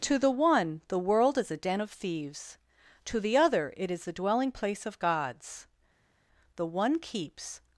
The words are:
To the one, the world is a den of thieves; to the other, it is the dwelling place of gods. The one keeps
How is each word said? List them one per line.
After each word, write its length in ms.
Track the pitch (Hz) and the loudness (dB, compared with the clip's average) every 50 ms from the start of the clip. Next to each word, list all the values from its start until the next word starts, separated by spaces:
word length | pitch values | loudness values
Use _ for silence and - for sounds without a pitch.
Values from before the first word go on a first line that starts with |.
To 160 | - - 285 | 0 0 2
the 140 | 262 277 269 | 4 4 2
one, 500 | 254 254 302 330 311 240 175 160 156 160 _ | 4 4 4 6 6 4 4 0 -4 -8 _
the 100 | - 190 | -4 -2
world 400 | 180 180 190 214 220 240 269 277 | 0 2 4 4 6 6 4 4
is 140 | 262 214 - | 2 -2 -2
a 60 | 160 | -6
den 220 | 147 - 190 185 202 | -4 -2 -2 -2 -2
of 120 | 214 208 | -2 -6
thieves; 640 | - - - 190 165 160 147 143 147 - - - - _ _ _ _ _ _ - - _ _ | -8 -6 -4 -4 -4 -4 -4 -6 -10 -12 -16 -16 -18 _ _ _ _ _ _ -20 -20 _ _
to 160 | - - 226 | -4 -4 -2
the 180 | 190 214 226 | 0 2 4
other, 360 | 277 320 330 254 180 151 - - | 6 6 6 4 2 0 -2 -4
it 160 | - 190 180 | -6 -4 -4
is 140 | 180 170 - | -4 -4 -6
the 80 | 185 165 | -8 -8
dwelling 400 | - 185 196 220 247 269 269 - | -4 -2 0 0 0 0 -2 -4
place 340 | - - 202 208 - - | -4 -4 -4 -4 -6 -8
of 140 | 220 196 _ | -10 -8 _
gods. 680 | - 170 165 156 143 127 120 - - - - - - _ _ _ _ _ _ _ _ _ _ _ _ _ _ _ _ _ _ | 0 0 0 0 -2 -6 -8 -10 -16 -18 -16 -18 -18 _ _ _ _ _ _ _ _ _ _ _ _ _ _ _ _ _ _
The 100 | - 170 | -6 -6
one 320 | 165 165 185 202 247 311 330 | -4 -2 0 0 2 0 0
keeps 640 | - - - 208 156 143 _ - - - - - _ _ _ | -2 -6 -6 -6 -6 -6 _ -16 -16 -14 -16 -16 _ _ _